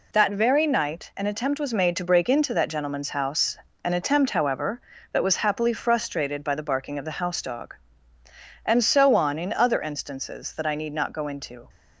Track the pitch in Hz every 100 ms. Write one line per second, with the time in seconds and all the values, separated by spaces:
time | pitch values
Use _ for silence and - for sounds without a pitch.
0 | _ 214 202 202 233 285 311 214 147 170
1 | - - 202 208 262 285 285 220 180 170
2 | 180 180 - 285 294 190 139 151 147 143
3 | 143 143 139 151 - - _ _ 175 180
4 | - 285 269 180 143 131 151 240 _ -
5 | - - 190 - 214 196 233 220 - 233
6 | - 175 143 147 147 143 151 131 - 143
7 | 147 151 180 - 139 120 - - _ _
8 | _ _ - - - - - 240 226 285
9 | 277 214 147 147 180 - 247 226 151 147
10 | - - - - - - 156 151 156 151
11 | 143 - 147 143 - 123 120 _ _ _